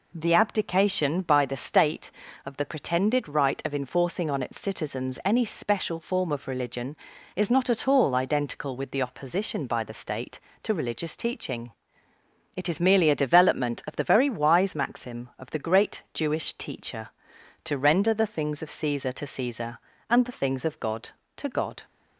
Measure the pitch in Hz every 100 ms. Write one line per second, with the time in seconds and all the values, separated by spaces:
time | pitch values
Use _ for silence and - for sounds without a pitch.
0 | _ 165 165 165 220 220 - 185 202 -
1 | 143 170 175 147 139 131 - 202 156 156
2 | - - - - - 139 147 156 - 170
3 | 208 247 214 147 135 - 147 143 135 175
4 | 175 - 156 139 131 - - - 151 131
5 | 131 131 196 233 233 - - 202 - 165
6 | - 185 180 143 - 127 123 123 123 156
7 | - - - - 214 254 254 233 - 277
8 | 160 127 131 147 147 - 143 127 135 139
9 | 127 - 131 175 214 202 131 117 110 110
10 | - 107 - - _ _ - 190 120 117
11 | 165 - 233 - - 117 117 _ _ _
12 | _ _ _ _ _ - - 156 175 196
13 | 160 143 131 170 185 - 123 117 - -
14 | 143 202 285 185 151 170 190 156 135 -
15 | 127 120 123 - - 147 165 185 208 -
16 | _ - 151 156 - - - - - 113
17 | 110 _ _ - - _ - 139 143 170
18 | 208 214 220 - 151 151 151 - 151 143
19 | 131 - 139 - 123 117 120 120 _ _
20 | _ 240 247 - 135 131 160 - 113 110
21 | - _ _ - 277 - 104 - - _
22 | _